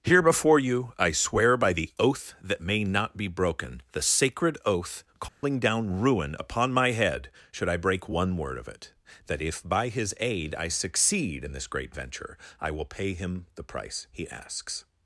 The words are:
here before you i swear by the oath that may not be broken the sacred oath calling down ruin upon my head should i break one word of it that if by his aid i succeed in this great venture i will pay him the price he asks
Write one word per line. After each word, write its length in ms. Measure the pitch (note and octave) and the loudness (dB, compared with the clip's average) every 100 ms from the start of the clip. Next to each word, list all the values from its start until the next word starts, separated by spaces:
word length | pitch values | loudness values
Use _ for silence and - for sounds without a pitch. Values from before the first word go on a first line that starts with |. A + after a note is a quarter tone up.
here 200 | - F3+ | 8 8
before 360 | E3 D#3+ D#3 D3+ | 8 6 6 6
you 340 | C3 B2 B2 - | 6 0 -2 0
i 140 | F2 | 2
swear 460 | E2 - G#2+ A#2 B2 | 2 2 4 4 6
by 160 | G#2+ | 4
the 180 | E2+ D#2+ - | 2 -4 2
oath 340 | A#2 C#3 - - | 2 2 -10 -16
that 180 | F#2+ - | -6 -4
may 240 | E2+ G#2+ | 0 0
not 340 | G2+ G2+ G#2+ G2 | 0 0 -2 -4
be 100 | G2+ | -6
broken 560 | F2 F2+ - B1 B1 - | 0 0 0 -8 -12 -10
the 100 | D2+ | -4
sacred 560 | - - C3+ - E3+ D3 | 0 2 2 2 -2 0
oath 380 | - F2+ F2+ - _ _ | 0 0 -2 -12 _ _
calling 400 | - _ C#3+ C3+ | -14 _ -2 0
down 420 | A#2 A2+ A2 F#2 | 0 0 -2 0
ruin 340 | B2+ A2 C#2+ - | 2 2 -2 -6
upon 340 | - A#2 B2+ | -6 -2 2
my 180 | B2+ B2+ | 2 2
head 380 | A2+ G2 B1+ - - - | 2 0 0 -8 -20 -18
should 180 | - F2+ | -4 -2
i 80 | E2+ | 0
break 320 | F#2 F#2+ - | 0 0 -2
one 260 | E2+ F#2 | 0 0
word 220 | F2+ C#2 B1 | -2 -4 -8
of 100 | A#1 | -12
it 260 | - - _ - - - | -16 -20 _ -20 -20 -6
that 140 | D#2 | -4
if 200 | D#2+ - | -4 -6
by 260 | E2+ F#2+ A#2+ | -2 -2 0
his 260 | A#2+ G2+ - | -4 -4 -4
aid 360 | A#2+ G2+ D#2 | -4 -2 -4
i 140 | - E2+ | -6 -4
succeed 760 | - - - - F#3+ A#2 C#2 | -4 -2 2 2 2 -2 -6
in 80 | C2 | -10
this 160 | C2+ - | -10 -8
great 260 | C#2 C2 | -8 -8
venture 440 | C2+ B1+ - - - - - | -10 -12 -12 -14 -16 -20 -8
i 120 | D#2 | -6
will 140 | D2+ | -4
pay 280 | D2+ - G2 | -6 -6 -6
him 320 | E2+ F2+ F2+ F2 | -4 -6 -6 -10
the 80 | - | -16
price 440 | C#2+ B1 G1+ - - | -12 -10 -10 -12 -12
he 160 | - D#2+ | -12 -12
asks 580 | - - - - - _ _ | -12 -12 -12 -10 -12 _ _